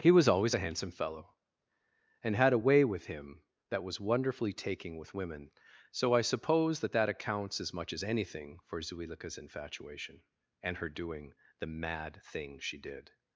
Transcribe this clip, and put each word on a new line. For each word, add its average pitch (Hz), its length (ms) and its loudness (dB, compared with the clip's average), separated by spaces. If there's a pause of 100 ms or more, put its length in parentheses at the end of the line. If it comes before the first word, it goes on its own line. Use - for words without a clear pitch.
He 165 80 8
was 175 180 10
always 107 280 6
a 110 60 2
handsome 85 340 -4
fellow 80 420 -6 (880)
and 107 140 0
had 127 160 6
a 120 60 4
way 139 280 6
with 101 220 -2
him 73 340 -10 (300)
that 98 120 -4
was 92 160 -8
wonderfully 117 540 0
taking 87 460 -6
with 78 160 -14
women, 80 340 -6 (420)
so 123 220 0
I 120 80 6
suppose 160 600 2
that 104 100 -2
that 110 180 2
accounts 104 500 -4
as 90 140 -6
much 85 200 -6
as 82 100 -6
anything 87 600 -4
for - 160 -8
Zuilika's 82 600 -10
infatuation 73 840 -12 (400)
and 90 160 -4
her 82 120 -4
doing 76 440 -8 (240)
the - 80 -6
mad 80 580 -6
thing 69 360 -10
she - 180 -10
did. 71 340 -12 (240)